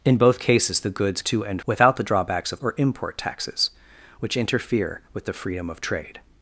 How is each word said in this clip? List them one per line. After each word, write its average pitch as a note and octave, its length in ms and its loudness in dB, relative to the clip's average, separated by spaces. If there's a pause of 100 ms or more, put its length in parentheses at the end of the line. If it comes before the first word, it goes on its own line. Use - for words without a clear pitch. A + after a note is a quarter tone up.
In C3 140 6
both B2 220 6
cases A2 400 2
the G#2+ 100 -4
goods G2 320 -2
to G#2+ 240 -2
and G2 220 -6
without B2 300 6
the A#2 60 -4
drawbacks F#2 480 -2
of - 120 -10
or A#2+ 160 -2
import B2+ 400 -2
taxes - 520 -6 (520)
which A2+ 160 -4
interfere A2 640 -2 (120)
with - 120 -8
the F2+ 80 -4
freedom F2+ 360 -6
of D#2+ 100 -10
trade. - 400 -6 (220)